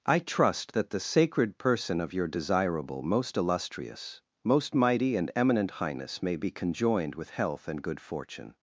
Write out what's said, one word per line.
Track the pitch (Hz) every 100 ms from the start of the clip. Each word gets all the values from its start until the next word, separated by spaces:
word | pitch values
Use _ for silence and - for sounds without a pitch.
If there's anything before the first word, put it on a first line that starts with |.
I | - 165
trust | - - 127 - -
that | 117 101
the | 98
sacred | - 160 165 - 113 -
person | 131 117 - 85
of | 85
Your | 92 85
desirable, | 87 78 95 95 82 65 67
most | 76 110 127 -
illustrious, | 90 90 - - 60 - - - _ _
most | 110 143 -
mighty, | 143 123 120 131
and | 107 85
eminent | - 127 117 95 -
Highness | 82 67 65 -
may | 90 82
be | 92
conjoined | - 90 82 117 107 78
with | 71 80
health | - 95 73 -
and | 76
good | 71 76
fortune. | - 78 65 - 57 - _